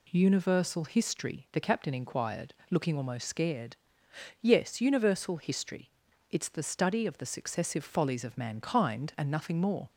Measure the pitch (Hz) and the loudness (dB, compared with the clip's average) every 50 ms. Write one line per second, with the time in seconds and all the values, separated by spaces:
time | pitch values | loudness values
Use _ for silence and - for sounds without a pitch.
0 | _ - - 180 185 196 196 190 170 190 185 185 175 - - 175 156 - - 233 | _ 0 4 6 6 8 6 6 4 4 4 4 2 0 -2 -4 -6 2 2 2
1 | 220 - - - - - 143 139 - _ - 151 - - 165 - - 151 135 127 | 2 2 -4 -4 -4 -6 -6 -6 -12 _ -4 -2 2 2 0 2 2 -4 -4 -4
2 | 127 - - 135 117 110 101 - 131 139 - _ - _ 180 165 - 170 156 143 | -6 -4 -2 -2 -2 -2 -4 -6 -8 -12 -16 _ -6 _ 0 2 2 2 0 0
3 | 131 127 123 120 - - - - 160 170 151 120 117 117 - _ _ _ _ _ | -2 -4 -6 -6 -8 -8 -2 -2 -2 -2 -2 -4 -8 -12 -14 _ _ _ _ _
4 | _ _ - - - - - _ - 226 233 170 - - - - 233 269 277 262 | _ _ -16 -16 -16 -16 -14 _ 4 6 6 6 4 -2 -4 0 2 4 4 4
5 | 220 208 190 - - - 180 151 - - 131 - - - - 85 - _ _ _ | 4 4 2 2 -2 -6 -6 -6 -4 -4 -4 -4 -6 -8 -10 -14 -14 _ _ _
6 | _ _ _ _ _ _ - 165 - - - 165 147 - - - 185 185 196 226 | _ _ _ _ _ _ -4 -4 -4 -4 -6 -6 -6 -6 0 0 0 2 2 0
7 | 226 185 135 - 135 - - - - - - - 170 - - 160 - - - 175 | -2 -4 -4 -6 -10 -10 -10 -8 -8 -4 -4 -2 -2 -2 -4 -4 -6 -2 0 0
8 | 156 135 127 120 127 120 - - 123 113 107 110 - - - 247 190 127 107 117 | 0 2 0 -2 -6 -8 -6 -6 -6 -6 -6 -8 -6 0 2 2 2 2 -2 -4
9 | 139 156 - - 151 139 147 160 - - 170 165 180 202 190 - - - _ | -6 -8 -4 -4 -2 -2 -2 -4 -2 -2 -2 0 0 0 -2 -4 -6 -10 _